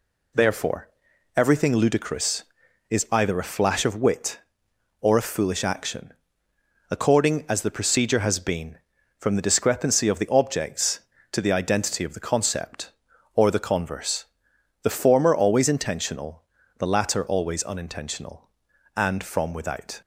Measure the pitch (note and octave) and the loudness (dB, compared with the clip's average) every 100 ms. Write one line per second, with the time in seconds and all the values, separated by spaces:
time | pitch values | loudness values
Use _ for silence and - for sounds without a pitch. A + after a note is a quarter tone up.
0 | _ _ _ A2 A2+ - - - - _ | _ _ _ 2 4 2 -4 -4 -8 _
1 | _ _ _ - B2 D3 D3+ A#2 A2+ G#2+ | _ _ _ 2 4 4 4 4 4 2
2 | - - - - - _ _ _ _ A2 | -4 -4 -4 -4 -10 _ _ _ _ -2
3 | - A2+ G#2 F2+ - - G2 - A#2 G#2 | 2 2 2 0 -4 0 2 2 -2 2
4 | A#2+ - - - _ _ _ _ _ _ | 2 2 -6 -12 _ _ _ _ _ _
5 | G#2+ A2+ - - G2 F2+ G2 F#2+ - - | 2 4 2 -2 -2 0 -4 -4 -8 -10
6 | - _ _ _ _ _ _ _ _ - | -14 _ _ _ _ _ _ _ _ -2
7 | - C#3+ D3+ D#3 - G#2+ G#2 - G#2 - | 4 4 4 -2 -2 -2 -2 -2 0 0
8 | A#2+ B2 G#2 F#2 F2+ E2+ D#2+ D#2+ _ _ | 2 0 0 -2 -2 -4 -6 -16 _ _
9 | _ _ G#2+ G2+ F#2+ - B2 B2 C#3+ - | _ _ 0 0 0 0 0 0 0 0
10 | A2 F#2+ G#2 C3 C3 F2 D2+ - - - | 0 0 2 2 2 -4 -6 -4 -4 -4
11 | _ _ _ - G2 F#2 F2+ G#2 G2+ - | _ _ _ -2 0 0 0 -2 -2 -6
12 | E2 - - A#2+ G2+ - - - - _ | -6 -8 -4 -2 0 -4 -8 -12 -16 _
13 | _ _ _ - G#2 G2 - F#2 E2+ C#2 | _ _ _ 2 4 2 -2 -2 -2 -8
14 | - - - _ _ _ _ _ - - | -6 -6 -8 _ _ _ _ _ -4 2
15 | C3 C3 E3 D#3 G2+ A#2 C3+ C#3+ - E2 | 4 6 4 4 4 4 2 0 -4 -6
16 | - C2+ D2+ E2 _ _ _ _ F2+ G2+ | -6 -8 -10 -14 _ _ _ _ 0 0
17 | G2+ G#2 F2 F#2+ E2+ E2+ - F#2+ E2+ - | 0 -4 0 -2 -2 -4 -6 -8 -8 -10
18 | D2+ - - - _ _ _ _ _ - | -10 -10 -12 -16 _ _ _ _ _ -2
19 | G2 F#2+ - - D#2+ D#2+ D#2 C2 - - | 0 0 -4 -4 -2 -4 -6 -8 -10 -16